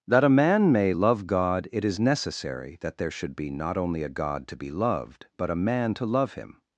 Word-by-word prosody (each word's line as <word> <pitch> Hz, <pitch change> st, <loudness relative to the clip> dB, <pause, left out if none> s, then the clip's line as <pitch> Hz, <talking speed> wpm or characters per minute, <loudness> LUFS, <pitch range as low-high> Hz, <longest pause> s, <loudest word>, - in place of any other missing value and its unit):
That 125 Hz, +3 st, +6 dB
a 145 Hz, -, +7 dB
man 165 Hz, +8 st, +6 dB
may 100 Hz, -3 st, +4 dB
love 100 Hz, +3 st, +2 dB
God 90 Hz, -1 st, 0 dB
it 105 Hz, -1 st, -2 dB
is 105 Hz, -2 st, -1 dB
necessary 70 Hz, -, -2 dB
that -, -, -7 dB
there -, -, -4 dB
should 65 Hz, -, -8 dB
be 75 Hz, -1 st, -7 dB
not 80 Hz, +7 st, -5 dB
only 85 Hz, -4 st, -2 dB
a 75 Hz, -, -4 dB
God 70 Hz, -1 st, -5 dB
to -, -, -12 dB
be 70 Hz, 0 st, -10 dB
loved, -, -, -3 dB
but 90 Hz, -1 st, -3 dB
a -, -, -1 dB
man 115 Hz, +4 st, 0 dB
to 125 Hz, -, -5 dB
love 130 Hz, +4 st, 0 dB
him. -, -, -15 dB
95 Hz, 230 wpm, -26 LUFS, 80-120 Hz, -, a